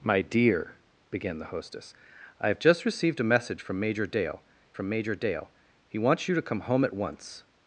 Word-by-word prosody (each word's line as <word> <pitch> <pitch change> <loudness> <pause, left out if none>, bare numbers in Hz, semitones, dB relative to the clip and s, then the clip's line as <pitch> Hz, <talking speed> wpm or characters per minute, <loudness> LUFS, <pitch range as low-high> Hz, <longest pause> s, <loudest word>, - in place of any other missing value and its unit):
"My 95 - +4
dear," 115 +3 +2 0.3
began - - -5
the - - -9
hostess, - - -10 0.5
"I - - 0
have - - +1
just 170 +1 +6
received 170 - +1
a - - +2
message 120 +1 +2
from 95 -1 -6
Major 110 +1 0
Dale 90 - -3 0.3
from 95 -1 -6
Major 110 0 -1
Dale. 95 - -3 0.4
He 110 - -7
wants 130 - +3
you 180 - +2
to 160 - +2
come 110 -8 -4
home 130 +4 +2
at 130 - +1
once. 100 -1 -7
115 Hz, 195 wpm, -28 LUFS, 105-135 Hz, 0.5 s, just